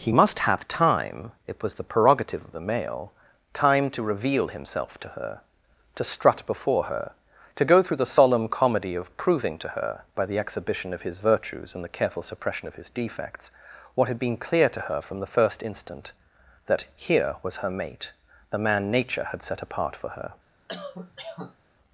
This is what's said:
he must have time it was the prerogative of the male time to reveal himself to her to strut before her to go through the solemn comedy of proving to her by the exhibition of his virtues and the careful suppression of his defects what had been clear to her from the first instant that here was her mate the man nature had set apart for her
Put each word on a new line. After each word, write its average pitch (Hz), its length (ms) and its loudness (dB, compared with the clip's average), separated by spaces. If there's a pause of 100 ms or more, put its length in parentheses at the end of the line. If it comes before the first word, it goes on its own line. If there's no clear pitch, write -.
he 113 120 0
must 160 280 4
have - 260 0
time 87 680 0 (120)
it - 160 -10
was - 120 -4
the - 100 -12
prerogative 113 600 2
of - 80 -20
the 80 80 -10
male 87 500 -6 (420)
time 139 360 2
to 117 200 -4
reveal 107 380 0
himself - 540 -8
to - 80 -14
her 55 320 -10 (540)
to - 100 -2
strut - 420 4
before 107 380 -2
her - 300 -8 (420)
to 143 80 8
go 175 180 10
through 170 140 -2
the 131 180 0
solemn 123 340 8
comedy 107 460 2
of 87 240 -6
proving 117 400 2
to - 120 -8
her 101 340 -6 (120)
by 95 120 0
the 101 100 -2
exhibition 98 560 -4
of 87 80 -8
his 87 160 -6
virtues - 560 0
and 92 100 -8
the - 140 -12
careful 95 240 -2
suppression - 460 -6
of - 80 -10
his - 160 -14
defects - 600 -8 (440)
what 127 120 2
had 120 120 -6
been 120 180 -2
clear 165 320 2
to - 120 -6
her 73 200 -4
from 98 180 -10
the 98 140 -8
first 110 300 2
instant 92 520 -10 (540)
that - 300 0
here 76 480 0
was 92 140 -6
her 98 120 -4
mate 92 440 -8 (360)
the 107 80 -4
man 104 320 0
nature 123 400 -2
had - 140 -10
set - 180 -6
apart - 320 -6
for - 240 -10
her - 160 -12 (1600)